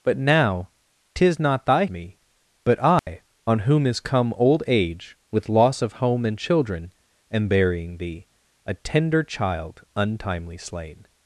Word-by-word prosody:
But -, -, +1 dB
now 135 Hz, -, +2 dB, 0.4 s
'tis 180 Hz, -3 st, +3 dB
not 135 Hz, -3 st, 0 dB
thy 130 Hz, -5 st, +4 dB
me, 85 Hz, +1 st, -14 dB, 0.5 s
but -, -, +2 dB
I, -, -, +2 dB, 0.2 s
on 115 Hz, -1 st, +2 dB
whom 145 Hz, +4 st, +3 dB
is 120 Hz, -3 st, -1 dB
come 120 Hz, -4 st, 0 dB
old 135 Hz, +6 st, +4 dB
age 95 Hz, -7 st, -1 dB
with 110 Hz, 0 st, -2 dB
loss 115 Hz, +5 st, +4 dB
of 115 Hz, -5 st, -3 dB
home 120 Hz, -2 st, -1 dB
and 110 Hz, -1 st, -2 dB
children, 100 Hz, -, -1 dB, 0.4 s
am 105 Hz, -2 st, -1 dB
burying 90 Hz, -3 st, 0 dB
thee, 85 Hz, -1 st, -10 dB, 0.4 s
a -, -, -5 dB
tender 160 Hz, +1 st, 0 dB
child 85 Hz, -, -6 dB
untimely 95 Hz, -5 st, -4 dB
slain. 80 Hz, -4 st, -13 dB
110 Hz, 150 wpm, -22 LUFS, 90-130 Hz, 0.5 s, thy